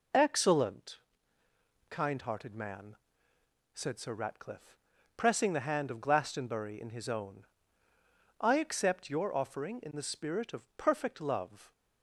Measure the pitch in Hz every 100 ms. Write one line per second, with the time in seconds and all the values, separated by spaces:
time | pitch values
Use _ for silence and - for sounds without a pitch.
0 | _ 254 294 - 202 160 110 95 - -
1 | _ _ _ _ _ _ _ _ _ -
2 | 147 135 123 107 117 107 107 98 104 107
3 | _ _ _ _ _ _ _ - 143 110
4 | - 107 107 - - 107 - _ _ _
5 | _ - 233 - 208 156 127 147 143 113
6 | 135 147 123 - 123 113 107 107 113 117
7 | 107 113 98 101 101 _ _ _ _ _
8 | _ _ _ _ 214 285 311 - 190 180
9 | - 147 196 139 135 - 156 247 156 147
10 | 143 - 156 175 233 127 _ - - 302
11 | 247 - 143 113 90 101 - _ _ _